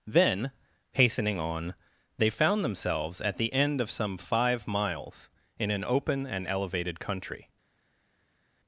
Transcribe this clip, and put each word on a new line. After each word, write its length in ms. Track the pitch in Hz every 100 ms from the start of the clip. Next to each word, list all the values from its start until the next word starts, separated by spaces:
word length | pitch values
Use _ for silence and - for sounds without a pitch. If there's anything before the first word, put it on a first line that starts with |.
Then, 460 | - 131 165 95 131 _ _ _ _
hastening 460 | - 123 - 107 98
on, 360 | 82 82 85 - _ _ _ -
they 120 | 110
found 360 | - 156 214
themselves, 560 | 156 98 - 80 78 87
at 160 | 104 -
the 140 | 113
end 280 | 131 143 143
of 100 | 110
some 260 | - 107 95
five 500 | - 117 123 120 110
miles, 640 | 101 104 78 - - - _ _ -
in 140 | 104
an 120 | 101
open 420 | 98 135 - 139
and 220 | 135 98 92
elevated 520 | 98 95 90 87 87
country. 520 | - 95 - - - _ _ _ _ _ _ _ _ _ _ _